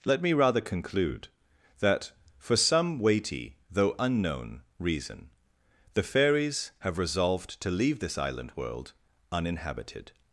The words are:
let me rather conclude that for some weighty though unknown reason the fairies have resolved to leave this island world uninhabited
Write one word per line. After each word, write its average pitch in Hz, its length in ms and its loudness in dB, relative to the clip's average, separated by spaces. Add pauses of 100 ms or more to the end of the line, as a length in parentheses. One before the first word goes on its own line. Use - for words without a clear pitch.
let 135 180 2
me 175 120 2
rather 131 280 6
conclude 85 640 -2 (520)
that - 320 0 (260)
for - 180 0
some 165 440 2
weighty 104 580 0 (120)
though 98 300 2
unknown 78 640 0 (180)
reason 80 500 -4 (640)
the 104 100 2
fairies 147 760 2
have 90 180 -4
resolved 90 640 0
to 95 120 -2
leave 120 280 0
this 92 180 -6
island 65 380 -6
world 62 380 -8 (360)
uninhabited 82 840 -6 (200)